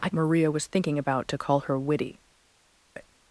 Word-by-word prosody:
"I 185 - 0
Maria 160 0 +3
was 150 -1 -2
thinking 170 -6 0
about 135 -3 -1
to 140 - -2
call 140 0 +1
her 135 0 -2
witty!" 145 +2 -2 0.7
"it. - - -16
150 Hz, 180 wpm, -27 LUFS, 140-160 Hz, 0.7 s, Maria